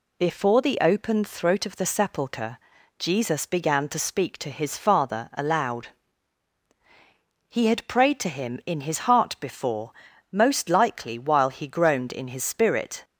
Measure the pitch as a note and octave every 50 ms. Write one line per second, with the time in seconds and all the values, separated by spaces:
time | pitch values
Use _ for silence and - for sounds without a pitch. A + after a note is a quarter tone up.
0 | _ _ _ _ F3 E3+ - - - G3+ G#3+ B3+ C4+ D4 A#3+ - - E3 G3+ G#3
1 | - - A3 G#3+ G#3 - - - - E3+ F#3 G3+ - G#3 - - F#3+ - - -
2 | G3+ F#3+ - - C#3 B2+ - - A2 A2+ B2 _ _ _ _ _ _ _ _ _
3 | - E3 F3+ G#3+ A#3 - D#3+ C#3 - _ - F3+ D#3+ D#3+ D3 C#3 C#3+ D3 - D#3
4 | - - _ G#3+ F#3 - - - - D3 A#2+ - D#3 C#3 - - - G#3 G3+ E3
5 | C#3 B2 A2+ A2 A#2 - - C#3 C#3+ D3+ D#3+ D#3+ C#3 B2 A#2+ A#2+ - - _ _
6 | _ _ _ _ _ _ _ _ _ _ _ _ _ _ _ _ _ _ - -
7 | _ _ _ _ _ _ _ _ _ _ - A#3+ A#3+ A3 A#3 A3+ - - - B3
8 | B3+ C#4+ C#4+ _ - F3+ C#3 C#3+ C3 A#2 A#2+ - _ - E3+ D3 C3+ D3+ D#3 -
9 | - - - - - - - _ - B2+ - - - B2+ A2+ G#2+ A2+ B2 _ -
10 | - - _ _ _ _ - G3 A3 C#4 C4+ - - - E3 F#3+ A#3 A#3 - -
11 | - A#2+ A2+ A#2 B2+ D#3 D3+ C#3+ C3 C#3 - - D#3 C3+ - E3+ E3+ D#3+ D3 B2+
12 | B2+ B2 - - C3 B2 B2+ C3 - - - - A3+ G#3 C#3+ A#2 - - - -
13 | - _ _